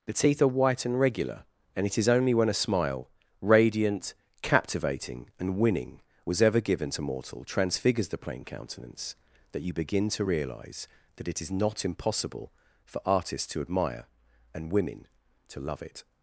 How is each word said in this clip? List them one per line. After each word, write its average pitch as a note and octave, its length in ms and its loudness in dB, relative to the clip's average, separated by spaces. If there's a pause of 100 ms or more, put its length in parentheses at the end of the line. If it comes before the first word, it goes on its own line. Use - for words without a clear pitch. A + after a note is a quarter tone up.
The A2 60 -6
teeth C#3+ 280 4
are C#3 60 6
white C3 380 2
and B2 140 0
regular, F#2 440 0 (320)
and F#2 100 0
it G2 120 0
is A2 120 4
only B2+ 240 4
when A2+ 160 4
a G#2 60 0
smile, D2 540 -2 (300)
radiant, G#2+ 760 4 (260)
captivating, C#2+ 880 0 (100)
and F#2 180 -2
winning D#2+ 440 2 (240)
was F2+ 160 -2
ever A2+ 200 6
given D#2+ 300 0
to D2+ 120 -6
mortal, C2 400 -6
transfigures G2+ 680 0
the - 100 -6
plain C2 260 -8
countenance, - 720 -12 (360)
that D#2 100 -6
you F2 100 -4
begin G2 380 0
to G#2 140 -2
realize C#2+ 680 -4 (280)
that D#2 120 -8
it E2+ 120 -6
is D#2+ 120 -8
not G2+ 320 -2
impossible E2+ 680 -4 (320)
for - 220 -10
artists F#2 460 0
to D2+ 100 -4
admire C#2+ 460 -4 (440)
and D#2+ 200 -8
women D2+ 340 -2 (420)
to - 120 -14
love D2 220 -6
it." - 220 -16 (180)